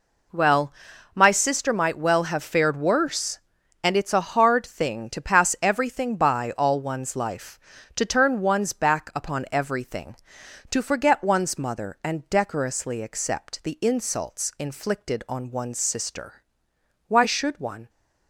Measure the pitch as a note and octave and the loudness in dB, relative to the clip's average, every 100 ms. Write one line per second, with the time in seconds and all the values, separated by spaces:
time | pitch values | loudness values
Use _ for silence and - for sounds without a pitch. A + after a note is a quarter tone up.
0 | _ _ _ E3+ D#3 C#3+ D3 - - - | _ _ _ 2 4 4 2 -10 -20 -20
1 | - - G3 G3 - - - G#3+ E3 D3+ | -14 4 4 6 -2 -2 -2 0 0 0
2 | D#3+ E3+ E3 E3 - E3+ D#3 C#3+ D#3 C4 | 2 2 2 -4 0 2 2 2 2 2
3 | F3+ - - - _ _ _ _ F3+ G3 | 0 -4 -6 -10 _ _ _ _ 0 0
4 | G3 G3 F3+ A#3 A3+ A#3+ - - F3 A2+ | 2 -2 0 4 4 4 -2 -4 -4 -2
5 | A2 - - F#3 F3 - F#3+ G#3 B3+ - | -8 -10 4 4 4 2 0 0 -4 -4
6 | B3 G3+ D3+ B2 A#2+ - C#3+ C#3 C3+ C3 | -6 2 2 2 -4 0 2 2 -2 -6
7 | C3 C3 A#2 F#2 - - _ - - - | -6 -4 -6 -6 -14 -20 _ -20 -14 -4
8 | A3+ B3+ C4+ A#3+ F#3+ G3 G3+ - D3+ D3+ | 0 4 2 2 0 0 -2 0 2 2
9 | - - - C#3 - C#3+ C#3 C3 B2 F#2 | -2 -10 -4 -6 -2 -2 -2 -6 -6 -10
10 | D2 - _ - - - - C4 - C#4+ | -10 -20 _ -20 -20 -20 -4 -4 0 2
11 | D4 - G3 F#3+ F3+ - C3 A#2 G2+ - | 4 4 2 2 0 -4 -6 -6 -8 -6
12 | D#3+ D#3+ - G3+ G3+ D3+ B2+ - - A#2+ | -4 -4 0 0 0 -2 -2 -4 -6 -6
13 | A2 - - G#2+ - - D#3 D3+ A3 B3+ | -6 -6 -4 -4 -6 -10 -10 -2 0 0
14 | - A#2 D2+ - - - D3 C#3 G#3 G3+ | -2 -6 -6 -6 -8 -6 -10 -6 -4 -4
15 | - A#2+ - C3 B2+ B2 B2 A#2+ - - | -2 -6 -4 -8 -6 -6 -6 -4 -4 -4
16 | - - - - _ _ _ _ _ _ | -8 -10 -16 -20 _ _ _ _ _ _
17 | _ A3+ A#3+ - C#4+ C#4+ B2 G#2+ A#2 _ | _ 2 4 0 -4 -4 -10 -10 -18 _
18 | _ _ | _ _